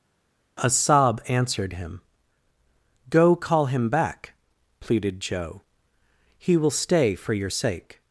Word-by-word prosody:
A 125 - +1
sob 125 -1 +4
answered 125 -7 -2
him. 90 +1 -12 1.1
"Go 170 +2 +6
call 160 -3 0
him 125 -3 -1
back," - - -3 0.5
pleaded 100 -5 -3
Joe. 90 -4 -7 0.7
"He 180 -2 +1
will 155 -2 +1
stay 155 - +1
for 110 - -6
your 100 -2 -4
sake." - - -5
120 Hz, 120 wpm, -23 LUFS, 95-150 Hz, 1.1 s, Go